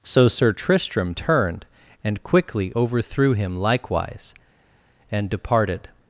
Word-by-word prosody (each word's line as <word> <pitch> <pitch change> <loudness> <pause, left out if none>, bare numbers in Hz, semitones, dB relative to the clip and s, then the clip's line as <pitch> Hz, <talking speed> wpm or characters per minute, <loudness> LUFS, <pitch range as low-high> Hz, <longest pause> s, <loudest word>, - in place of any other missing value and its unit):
So 130 -2 +6
Sir 120 0 +3
Tristram 105 - 0
turned 85 - 0 0.4
and 105 -1 -3
quickly 110 - +1
overthrew 120 +3 +1
him 100 -6 -3
likewise, 110 +7 -2 0.8
and 105 -2 -3
departed. 110 -7 -1
110 Hz, 110 wpm, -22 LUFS, 100-125 Hz, 0.8 s, So